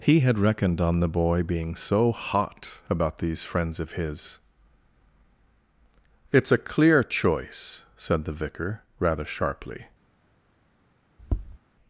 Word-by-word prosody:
He 155 +2 +6
had 125 -5 +3
reckoned 100 -4 +2
on 85 0 +2
the 85 - +2
boy 85 +1 +1
being 85 -1 -4
so 115 +4 +2
hot 110 - -3
about 80 -2 -1
these 80 -1 -2
friends 85 -2 -3
of 80 - -6
his. 80 -4 -5 1.9
"It's - - +5
a - - +8
clear 155 -3 +5
choice," - - -1
said 80 -3 -1
the - - -5
vicar, 85 +8 -6 0.2
rather 80 -4 0
sharply. - - -6
85 Hz, 115 wpm, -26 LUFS, 80-105 Hz, 1.9 s, a